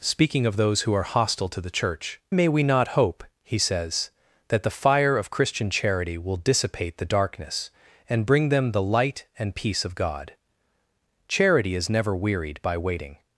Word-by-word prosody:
Speaking 140 -6 +2
of 110 - -1
those 105 -1 +3
who 105 - 0
are 100 - +1
hostile 110 -2 0
to 95 - -8
the 90 - -9
Church, - - -3
"May 180 -3 +4
we 150 -1 +3
not 130 -3 +3
hope," - - +2 0.2
he 110 - -4
says, 85 -4 0 0.4
"that - - +2
the - - -1
fire 140 0 +4
of - - -5
Christian 125 -5 0
charity 90 -3 -1
will 95 +3 -5
dissipate 85 -5 0
the 90 - -6
darkness, 100 -2 -2 0.4
and 115 -2 0
bring 145 +4 +4
them 135 -3 +3
'the 105 -3 0
light 120 +7 0
and 100 -5 -6
peace 95 0 -1
of 90 - -8
God'? - - -5 0.9
Charity 175 - +4
is 90 +1 -2
never 110 -2 +1
wearied 90 -6 -3
by 85 -1 -2
waiting." 85 -5 -5
105 Hz, 180 wpm, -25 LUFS, 90-130 Hz, 0.9 s, May